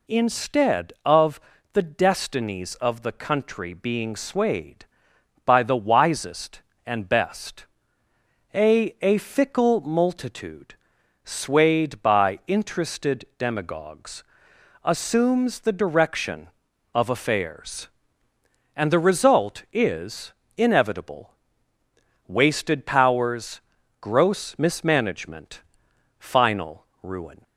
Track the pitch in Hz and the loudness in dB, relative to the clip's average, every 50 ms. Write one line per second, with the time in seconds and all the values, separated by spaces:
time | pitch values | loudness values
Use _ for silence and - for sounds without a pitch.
0 | _ - 214 226 233 226 - - - - - 294 285 233 123 87 87 - - _ | _ -2 0 0 0 0 -2 -6 -10 -2 0 2 2 4 2 0 -2 -8 -18 _
1 | _ 139 151 160 160 156 143 - _ _ _ _ _ _ _ 208 180 160 147 - | _ 4 6 6 6 4 0 -8 _ _ _ _ _ _ _ -2 -2 -2 -2 2
2 | 180 190 185 - - - - 131 113 107 98 90 92 - - - 123 123 117 117 | 2 2 2 0 -6 -6 -4 -4 -4 -4 -6 -8 -8 -10 -8 -2 -2 -2 -2 -2
3 | 113 117 - _ - - 151 143 - - - - 90 87 87 87 - 120 120 117 | -8 -8 -8 _ -4 -2 -2 -2 -2 -8 -12 -12 -12 -12 -12 -8 -6 -4 -4 -4
4 | 113 113 107 - - - - 190 214 214 131 90 76 71 - _ - _ _ _ | -4 -6 -8 -10 -12 -6 -4 -2 -2 -2 -2 -4 -8 -12 -20 _ -20 _ _ _
5 | _ _ _ _ _ _ _ _ _ - 123 127 120 110 131 120 98 104 113 123 | _ _ _ _ _ _ _ _ _ 4 4 4 4 2 -2 -2 2 4 4 4
6 | 147 170 156 120 - 90 82 - - - - - _ _ _ _ _ 123 120 113 | 4 4 0 -4 -6 -12 -12 -12 -16 -16 -18 -20 _ _ _ _ _ -8 -8 -8
7 | 101 92 120 117 92 - - - - - - - - _ _ _ _ _ _ _ | -2 0 2 2 2 0 -8 -16 -16 -18 -18 -20 -20 _ _ _ _ _ _ _
8 | _ _ _ _ _ _ _ _ _ _ - 185 214 220 220 226 220 180 - _ | _ _ _ _ _ _ _ _ _ _ -2 2 4 4 4 4 2 -2 -6 _
9 | - 196 208 196 - - - - 277 269 - 247 240 240 233 202 139 147 160 170 | 0 0 0 0 -2 -2 0 0 0 2 2 2 2 4 2 2 -2 -2 0 2
10 | 175 180 175 - - 120 _ - 101 85 78 73 69 - - _ _ _ _ _ | 2 0 0 -6 -12 -12 _ -12 -14 -14 -14 -16 -20 -20 -20 _ _ _ _ _
11 | _ _ _ _ _ - - - - - 135 151 156 160 160 160 156 147 - 107 | _ _ _ _ _ -14 -12 -10 -4 2 4 4 6 6 4 2 0 -2 -6 -2
12 | - 110 104 101 98 95 98 - _ - 190 214 208 - - 180 165 - - - | 2 4 4 6 4 2 0 -4 _ -2 -2 -2 -2 -2 -4 -6 -6 -6 -6 -4
13 | - 143 135 110 - _ _ _ 123 120 113 104 90 85 85 78 76 78 76 78 | -4 -4 -4 -4 -8 _ _ _ -4 -4 -4 -4 -8 -8 -12 -12 -12 -14 -18 -18
14 | _ - - - _ _ _ _ _ _ _ _ _ _ _ _ _ - 170 - | _ -18 -18 -18 _ _ _ _ _ _ _ _ _ _ _ _ _ -2 -2 -2
15 | - - - 233 240 247 254 254 254 247 - - _ 226 202 180 214 180 147 165 | -2 0 2 2 2 2 2 0 0 -2 -4 -4 _ -4 -2 0 -2 0 2 2
16 | 160 - - - - - 85 78 78 80 _ _ _ _ _ _ _ _ _ 120 | 2 2 0 -8 -6 -6 -8 -10 -14 -20 _ _ _ _ _ _ _ _ _ 0
17 | 117 113 123 - - - 113 101 90 80 73 - - - - - - _ _ _ | 0 0 -2 -4 -2 -2 0 0 -2 -6 -10 -16 -16 -14 -14 -14 -16 _ _ _
18 | _ _ _ _ _ _ _ _ _ _ _ _ _ _ _ - 151 151 170 170 | _ _ _ _ _ _ _ _ _ _ _ _ _ _ _ -2 0 2 2 4
19 | 160 190 185 - - 269 262 147 101 104 _ - - _ - 214 240 156 87 80 | 4 2 2 4 2 2 2 2 0 -2 _ -16 -20 _ -4 -2 -2 -2 -2 -6
20 | 87 107 - - - - _ _ _ _ _ - 226 240 208 147 120 107 95 90 | -10 -12 -14 -16 -18 -20 _ _ _ _ _ -2 0 2 4 4 2 2 -4 -8
21 | 78 - 71 73 - _ _ _ _ _ _ _ _ _ _ _ _ _ _ _ | -10 -12 -16 -16 -18 _ _ _ _ _ _ _ _ _ _ _ _ _ _ _
22 | _ _ _ _ _ - 92 110 135 151 147 - - - 156 139 - - 139 139 | _ _ _ _ _ -4 2 4 4 4 4 -2 -4 -4 -4 -4 -4 0 2 4
23 | 131 127 127 123 123 120 120 117 107 - - - _ _ _ _ _ _ _ _ | 4 4 2 0 -2 -4 -4 -8 -10 -14 -16 -18 _ _ _ _ _ _ _ _
24 | - 104 110 127 170 196 202 - - - - - 147 170 - - - 160 156 139 | -10 0 2 4 4 4 2 -4 -8 -14 -6 -2 -2 -2 -2 -2 -2 0 0 2
25 | 113 101 82 - - - 82 78 73 _ - - _ _ _ _ _ _ _ _ | 0 -2 -6 -10 -14 -16 -16 -18 -18 _ -20 -20 _ _ _ _ _ _ _ _
26 | _ _ _ _ - - - 131 123 113 107 98 85 78 80 - _ _ _ _ | _ _ _ _ -18 0 2 4 4 4 0 -4 -8 -10 -14 -20 _ _ _ _
27 | - 90 95 92 82 76 71 - _ _ _ | -12 -10 -10 -10 -10 -12 -16 -20 _ _ _